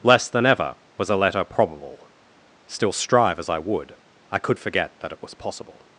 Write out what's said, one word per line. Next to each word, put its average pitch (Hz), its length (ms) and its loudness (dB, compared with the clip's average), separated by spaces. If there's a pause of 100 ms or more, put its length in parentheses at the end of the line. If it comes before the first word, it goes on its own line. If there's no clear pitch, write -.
Less 123 260 6
than 120 180 2
ever 80 300 2 (200)
was 98 120 -2
a 104 60 4
letter 95 280 2
probable; 78 640 -4 (560)
still, - 260 -2
strive 107 460 2
as 85 120 -8
I 82 100 -2
would, 80 360 -4 (360)
I 98 80 -2
could - 200 -2
forget 87 420 -4
that - 120 -10
it - 100 -16
was - 120 -18
possible. - 540 -14 (120)